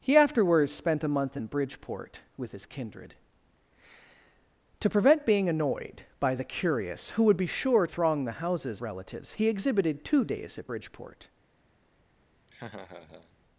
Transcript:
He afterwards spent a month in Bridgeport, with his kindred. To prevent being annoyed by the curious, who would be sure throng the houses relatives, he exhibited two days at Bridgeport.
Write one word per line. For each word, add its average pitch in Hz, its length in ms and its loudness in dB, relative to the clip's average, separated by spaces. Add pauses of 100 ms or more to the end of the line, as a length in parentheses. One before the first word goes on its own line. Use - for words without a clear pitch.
He 277 160 4
afterwards 175 560 6
spent 156 300 -2
a 151 80 0
month 139 260 0
in 117 80 -4
Bridgeport, 117 760 -6 (140)
with 123 180 -8
his 98 120 -12
kindred. - 480 -12 (1700)
To 202 100 0
prevent 262 380 4
being 202 200 4
annoyed 156 580 -2 (140)
by 131 140 2
the 127 100 -4
curious, 113 680 -4
who 226 120 0
would 208 140 6
be 185 80 0
sure 226 400 0
throng 156 400 0
the 117 180 -8
houses 143 380 -4
relatives, 107 540 -10
he 220 140 2
exhibited 196 540 0
two 277 220 2
days 131 320 -6
at - 100 -10
Bridgeport. - 680 -12 (2250)